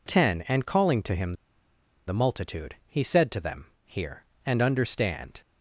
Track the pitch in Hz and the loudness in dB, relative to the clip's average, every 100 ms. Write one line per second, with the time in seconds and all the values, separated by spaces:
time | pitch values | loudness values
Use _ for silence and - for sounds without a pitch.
0 | - 185 131 85 - 131 - 190 190 120 | 2 4 4 2 0 -2 2 2 4 2
1 | - 90 90 87 _ _ _ _ _ _ | 0 -2 -2 -6 _ _ _ _ _ _
2 | - 101 127 - 92 82 76 - _ 151 | -6 0 0 0 -8 -8 -10 -14 _ -2
3 | 131 175 147 107 80 69 71 _ _ - | 2 4 2 -2 -6 -10 -16 _ _ -8
4 | 76 64 _ _ - 123 123 131 120 - | -6 -10 _ _ -2 0 2 2 0 0
5 | 104 73 64 - _ _ | -2 -4 -12 -18 _ _